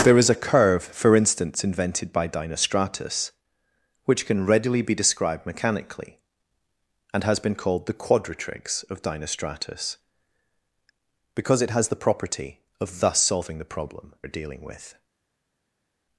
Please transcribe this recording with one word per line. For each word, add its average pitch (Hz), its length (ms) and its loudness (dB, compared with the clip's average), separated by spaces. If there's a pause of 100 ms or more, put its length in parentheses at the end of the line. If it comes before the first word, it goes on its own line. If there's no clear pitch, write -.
There 123 140 8
is 123 140 6
a 113 40 6
curve, 98 460 4
for - 340 4
instance, 104 480 0
invented 92 480 -2
by 82 160 -2
Dinostratus, - 1040 -2 (720)
which 127 200 2
can 98 220 0
readily 117 340 4
be 110 140 0
described 82 500 -2
mechanically, - 720 -4 (960)
and 98 100 0
has 104 160 2
been 104 140 -2
called 90 320 -2
the 107 80 -4
quadratrix - 960 -2
of 95 140 -10
Dinostratus, - 960 -8 (1400)
because 120 260 2
it 117 80 0
has 113 200 0
the - 120 -4
property - 600 -2 (180)
of 90 200 -6
thus 92 220 2
solving 85 380 -2
the 78 140 -12
problem 73 480 -10
are 69 160 -12
dealing 73 240 -10
with. - 400 -18 (1160)